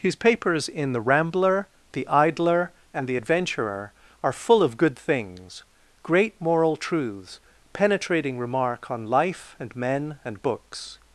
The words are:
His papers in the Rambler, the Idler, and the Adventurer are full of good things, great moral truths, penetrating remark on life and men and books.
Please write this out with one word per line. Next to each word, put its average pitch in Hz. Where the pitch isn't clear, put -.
His 185
papers 202
in 139
the 120
Rambler, 165
the 131
Idler, 170
and 135
the 123
Adventurer 117
are 135
full 233
of 127
good 147
things, 92
great 190
moral 165
truths, 113
penetrating 170
remark 123
on 117
life 151
and 120
men 139
and 110
books. -